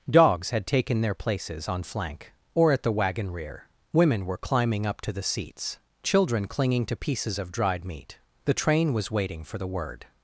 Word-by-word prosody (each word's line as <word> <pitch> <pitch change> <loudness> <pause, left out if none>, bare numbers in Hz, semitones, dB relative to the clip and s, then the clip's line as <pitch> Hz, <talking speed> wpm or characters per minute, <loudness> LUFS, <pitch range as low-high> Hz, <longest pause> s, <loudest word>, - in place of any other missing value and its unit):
Dogs 145 - +7
had 110 -5 -1
taken 125 0 +2
their 110 -3 +1
places 90 -7 -4
on 90 0 -2
flank 85 -7 -7 0.2
or 165 -2 +6
at 135 - +1
the 115 - +2
wagon 100 -1 -1
rear, 80 -5 -10 0.2
women 155 - +5
were 90 0 -4
climbing 115 -4 +1
up 105 - -3
to 105 - -4
the 100 0 -6
seats, - - -3 0.2
children 120 - +3
clinging 125 0 +1
to - - -2
pieces 110 -7 -3
of 90 -3 -6
dried 90 -1 -1
meat. 80 -6 -11 0.3
The - - +4
train 155 -1 +3
was 110 -3 -2
waiting 95 -6 -2
for 80 +8 -8
the 95 -3 -5
word. 85 -7 -6
105 Hz, 195 wpm, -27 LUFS, 90-125 Hz, 0.3 s, Dogs